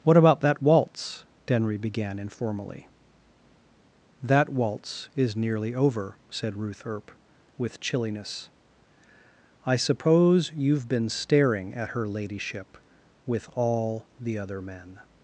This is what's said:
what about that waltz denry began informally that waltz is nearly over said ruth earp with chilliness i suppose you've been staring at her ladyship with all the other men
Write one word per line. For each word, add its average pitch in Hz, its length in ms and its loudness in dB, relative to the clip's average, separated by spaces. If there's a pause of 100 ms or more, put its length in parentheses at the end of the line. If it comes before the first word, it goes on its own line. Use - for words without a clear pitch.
what 160 140 8
about 160 240 8
that 147 220 2
waltz - 600 2 (200)
denry 110 320 0
began 104 400 -6
informally 101 760 -10 (1300)
that 139 260 4
waltz - 680 -6
is 123 200 0
nearly 113 400 -2
over 117 420 0 (100)
said 107 300 -8
ruth 104 300 -8
earp 107 240 -10 (480)
with 120 200 -6
chilliness 107 720 -6 (1120)
i 131 120 0
suppose 165 800 2
you've 139 320 0
been 117 200 0
staring 113 680 0
at 117 160 -6
her 113 180 -6
ladyship 101 720 -10 (480)
with 117 300 -4
all 113 520 -2 (100)
the 113 200 -6
other 98 240 -8
men 92 380 -14 (240)